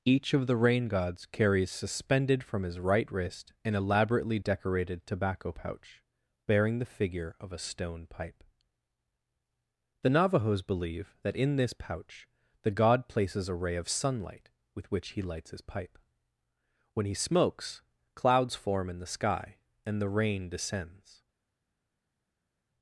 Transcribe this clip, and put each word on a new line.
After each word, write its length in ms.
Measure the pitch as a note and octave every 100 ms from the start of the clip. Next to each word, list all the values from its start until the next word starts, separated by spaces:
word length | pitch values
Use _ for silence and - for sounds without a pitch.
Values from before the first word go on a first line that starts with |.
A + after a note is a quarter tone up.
Each 300 | - C3+ -
of 140 | C#3+ B2
the 80 |
rain 320 | A#2+ A#2+ B2 A#2+
gods 400 | G2+ F2+ F2+ -
carries 420 | - G#2 G2 F#2
suspended 760 | - G2+ - - C3+ C3+ C3+
from 200 | - G#2
his 160 | F#2 F2
right 300 | F#2 G#2 -
wrist 420 | F#2+ F2 - - _
an 120 | A2+
elaborately 640 | G2+ G2 G2+ A2 A#2+ G2+ A2
decorated 680 | G2 G2 F#2+ F#2 F2+ F2+ -
tobacco 460 | F#2+ F#2+ F#2 F2+
pouch, 540 | - - - - - _ _ _ _ -
bearing 320 | G#2 G#2+ A#2
the 140 | A#2+
figure 420 | - G2 F2 E2 -
of 140 | F#2+
a 60 | F2
stone 500 | - - F2 E2+ E2
pipe. 380 | - E2+ _ - _ _ _ _ _ _ _ _ _ _ _ _ _ _ _
The 80 | B2+
Navajos 540 | D3 F#3 F3+ G#2+ G2+
believe 540 | - F#2 E2+ E2+ - _
that 140 | G2+ G2+
in 200 | C#3 C#3
this 160 | B2
pouch 560 | - - E2 - - - _ _ _
the 80 | A2+
god 400 | G2+ A2 B2+ -
places 400 | A#2 G2 G#2 F#2
a 60 |
ray 200 | F2 F2
of 140 | F2 E2+
sunlight 640 | - C#3 B2+ E2 - _ _ _
with 160 | - -
which 180 | G2+ -
he 140 | -
lights 260 | F2+ D#2+ -
his 140 | -
pipe; 340 | - G2+ F2+ - _ _ _ _ _ _ _ _ _
when 140 | - G2+
he 80 |
smokes, 680 | F#2+ - F3 B2+ - - - _ _ _
clouds 420 | - B2+ B2+ B2+
form 360 | - - G2 F2+
in 80 | F2+
the 80 | F2
sky 540 | - A2 F#2 - - _ _
and 160 | - G#2
the 100 | G2+
rain 380 | G2+ A2 G2 F2+
descends. 760 | F2 - G2+ E2+ G2 _ - _ _ _ _ _ _ _ _ _ _ _ _ _ _ _ _